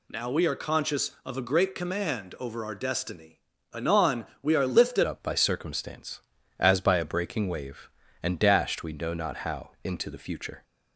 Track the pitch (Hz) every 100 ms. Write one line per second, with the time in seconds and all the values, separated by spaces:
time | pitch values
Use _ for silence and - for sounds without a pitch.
0 | _ 113 120 147 170 107 - 156 147 143
1 | - - 139 127 117 151 190 - 180 196
2 | 185 120 95 - 127 113 107 101 127 127
3 | - 90 80 _ _ _ _ 117 127 208
4 | 170 120 107 _ 147 156 131 123 240 -
5 | 78 73 - 78 - 92 80 - - 67
6 | - - _ _ _ - 95 95 98 90
7 | 78 87 87 113 98 80 69 69 - _
8 | _ _ 87 85 101 98 - - 85 73
9 | 82 85 80 - - 71 - _ 95 87
10 | - 71 - 80 - - _ _ _